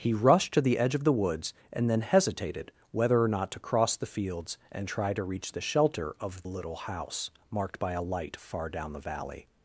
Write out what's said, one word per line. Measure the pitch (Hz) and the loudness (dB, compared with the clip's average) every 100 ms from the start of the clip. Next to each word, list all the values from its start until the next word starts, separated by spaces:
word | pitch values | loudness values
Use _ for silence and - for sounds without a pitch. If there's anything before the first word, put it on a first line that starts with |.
He | 120 | 0
rushed | 107 123 175 - | 4 8 8 6
to | - | 2
the | 131 120 | 4 4
edge | 127 | 2
of | 139 | 2
the | 151 | 2
woods | 127 95 80 - - _ | 4 2 0 -6 -12 _
and | - 117 | -2 2
then | 113 | 2
hesitated | 110 190 185 - 87 - - _ _ | 4 4 4 -2 -6 -6 -10 _ _
whether | 107 117 120 | 0 4 4
or | 113 | 4
not | 101 98 | 2 -2
to | - | -6
cross | - 117 110 | 0 2 4
the | - - | 2 -6
fields | - 95 85 82 - _ | -4 -4 -4 -8 -14 _
and | - 98 | -8 -6
try | - 101 | -2 -2
to | 101 | -2
reach | 95 92 - | -4 -6 -6
the | - | -8
shelter | - 151 151 151 78 - | -2 2 2 0 -8 -6
of | 101 92 | -10 -8
little | 92 95 82 | -8 -8 -8
house | 80 - 90 78 - - _ _ | -10 -8 -8 -6 -8 -10 _ _
marked | 107 98 - | -6 -6 -4
by | 92 | -4
a | 87 | -4
light | 87 90 80 - | -4 -6 -6 -12
far | - 87 80 | -10 -8 -6
down | 78 76 | -8 -8
the | 73 | -10
valley. | 78 76 69 71 - _ | -10 -8 -10 -14 -18 _